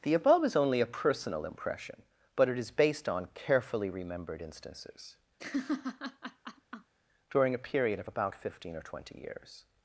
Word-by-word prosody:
(The 155 - +3
above 310 - +7
is 275 - +1
only 135 -4 +4
a 120 - +3
personal 120 - -1
impression, - - -8 0.3
but 130 - +6
it 125 - -2
is 120 -2 -5
based 150 +3 +3
on - - -2
carefully 115 - +1
remembered 90 -3 -9
instances, 80 -2 -14 2.1
during 130 -2 +4
a 125 - -2
period 125 -6 0
of 100 - -10
about - - -2
fifteen 85 -3 -10
or - - -9
twenty - - -14
years.) - - -14
125 Hz, 145 wpm, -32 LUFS, 95-145 Hz, 2.1 s, above